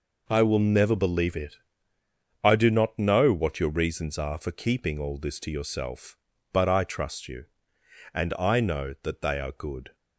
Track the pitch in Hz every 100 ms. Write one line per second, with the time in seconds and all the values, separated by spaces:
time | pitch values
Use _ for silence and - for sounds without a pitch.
0 | _ _ _ 113 113 107 104 104 104 107
1 | 92 87 87 82 73 - _ _ _ _
2 | _ _ _ _ 104 107 117 110 110 -
3 | 101 104 143 87 78 - 78 78 82 80
4 | 80 76 73 76 - - 120 123 - 73
5 | 73 71 73 - - 76 71 - 64 62
6 | - _ _ _ _ 95 92 95 90 -
7 | 71 - - 64 65 _ _ _ _ -
8 | - - 85 - 92 120 107 73 69 67
9 | - - 76 71 67 - 76 65 64 _
10 | _